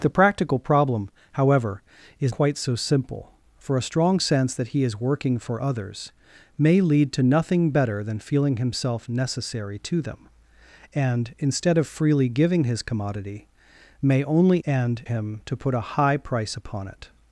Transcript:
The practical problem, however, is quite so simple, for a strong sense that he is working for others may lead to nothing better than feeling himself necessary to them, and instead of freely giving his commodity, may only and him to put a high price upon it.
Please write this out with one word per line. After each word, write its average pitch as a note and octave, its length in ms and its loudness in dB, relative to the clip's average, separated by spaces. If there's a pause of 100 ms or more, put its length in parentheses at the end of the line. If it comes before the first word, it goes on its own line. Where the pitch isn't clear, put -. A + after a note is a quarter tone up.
The B3+ 80 2
practical F#3+ 480 2
problem, C3 540 0 (220)
however, C3 500 2 (360)
is C3 140 -2
quite C#3+ 300 0
so - 160 -2
simple, - 560 -2 (280)
for - 160 -4
a B2 80 0
strong F3+ 360 2
sense C3 340 0
that B2 160 -6
he C#3+ 140 0
is A2 180 -2
working B2+ 380 0
for A#2 240 -6
others A2+ 500 -6 (480)
may E3 220 6
lead D3 320 4
to C3 100 0
nothing D#3+ 480 2
better A#2 320 0
than G#2+ 160 -6
feeling C#3 380 0
himself A#2 520 -4
necessary A#2 680 -6
to E3+ 240 -2
them, A2 140 -8 (760)
and B2 460 -2
instead E3 400 2
of D3+ 80 0
freely D3 420 2
giving D#3 360 2
his A#2+ 180 -2
commodity, G#2 640 -6 (560)
may C3+ 220 2
only F3 400 4
and B2 420 0
him G#2+ 400 -6
to B2 120 -6
put B2+ 180 -2
a A2+ 120 -4
high C#3+ 300 2
price A2+ 400 -4
upon F#2+ 300 -10
it. - 220 -18 (240)